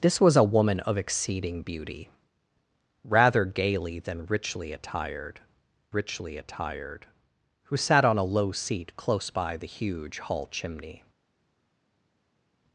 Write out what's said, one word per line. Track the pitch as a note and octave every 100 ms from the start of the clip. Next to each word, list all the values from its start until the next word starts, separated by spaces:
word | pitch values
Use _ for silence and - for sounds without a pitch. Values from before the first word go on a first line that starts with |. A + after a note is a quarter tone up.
This | F3 -
was | F#3
a | C#3
woman | G#2+ A2 G#2+ F#2+
of | - G2+
exceeding | - - - F#2+ F#2 E2+
beauty, | D#2+ E2 D2+ D2 D2 _ _ _ _ _ _ _ _ _
rather | - G#2 B2 A#2+
gaily | F#2+ F#2+ G2 G2 E2+ E2+
than | - E2
richly | E2+ G#2 - G#2+ D#2+
attired | C#2+ - F2 D#2 C#2+ D2 - _ _ _ _ _
richly | G#2 - - F2 D2
attired, | - - D#2 C#2+ C#2+ D2 - _ _ _ _ _
who | _ C#3+
sat | - D3 C3
on | G#2+
a |
low | F#2 G#2 G2+
seat | - - G#2 E2+ -
close | - G2+ -
by | F#2+ E2+ E2
the | D#2+
huge | - G#2 E2+ D2+ -
hall | - E2 C#2
chimney. | - E2+ D#2 D#2+ - _ _ _ _ _ _ _ _ _ _ _ _ _ _ _ _ _